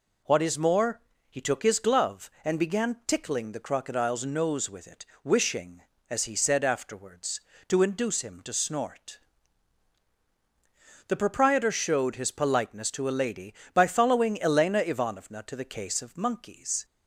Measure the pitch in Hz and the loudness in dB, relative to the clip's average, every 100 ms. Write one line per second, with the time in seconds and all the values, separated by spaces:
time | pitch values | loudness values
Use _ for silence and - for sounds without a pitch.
0 | _ _ - 151 160 143 165 185 233 220 | _ _ 2 2 2 0 2 2 0 -4
1 | _ _ _ 131 135 139 220 220 220 262 | _ _ _ -10 -2 2 2 2 2 2
2 | 120 98 - _ 156 160 165 202 233 240 | 2 -2 -18 _ -4 -2 0 0 -2 -4
3 | - 302 - 131 110 107 - 135 - 123 | -4 -4 -2 -4 -4 -12 -4 -4 -2 -2
4 | 120 123 135 147 165 143 - 95 - - | 0 -2 -4 -2 -2 -2 -6 -8 -16 -20
5 | - _ 131 220 - 113 90 87 _ _ | -20 _ 2 2 2 -4 -10 -20 _ _
6 | _ 113 117 104 - 143 139 120 - 101 | _ -6 -4 -2 2 2 2 -2 -6 -16
7 | 98 87 - - _ - _ 185 190 190 | -16 -12 -10 -10 _ -20 _ 2 2 2
8 | 240 - 113 87 - 117 - 151 113 - | -4 -4 -8 -14 -8 -6 -4 -4 -6 -8
9 | - - _ _ _ _ _ _ _ _ | -20 -20 _ _ _ _ _ _ _ _
10 | _ _ _ _ _ _ _ _ - - | _ _ _ _ _ _ _ _ -20 -20
11 | - 190 208 - 269 277 220 - - 147 | -6 -2 0 4 4 4 2 -2 0 2
12 | 131 113 127 - 147 131 107 104 107 - | 2 -2 -6 0 2 2 0 -6 -8 -4
13 | 135 131 127 92 98 - - - 180 - | -4 -2 -2 -4 -14 -18 0 4 4 4
14 | 240 247 226 208 170 147 233 208 170 127 | 4 4 2 2 4 4 4 2 0 0
15 | 120 98 - 107 - 127 127 117 95 - | -2 -2 -12 -14 -12 -10 -10 -8 -6 -6
16 | 120 - 226 220 - - - - - _ | -6 -6 -6 -6 -14 -16 -8 -6 -8 _